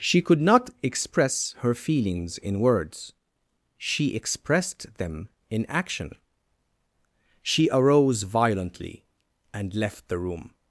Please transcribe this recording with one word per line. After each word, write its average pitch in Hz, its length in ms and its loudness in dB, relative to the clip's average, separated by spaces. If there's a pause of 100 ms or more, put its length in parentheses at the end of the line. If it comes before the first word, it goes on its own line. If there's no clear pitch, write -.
She 180 200 4
could 165 180 4
not 233 300 4 (100)
express - 760 -2
her 120 160 0
feelings 92 640 -2
in 98 200 -4
words. 110 540 0 (640)
She - 380 -2
expressed - 800 -4
them 85 320 -6 (220)
in 110 180 -2
action. 156 440 -4 (1300)
She 160 280 2
arose 135 520 4
violently 95 840 -2 (480)
and 101 220 -8
left 107 320 -4
the 92 100 -4
room. 87 380 -8 (140)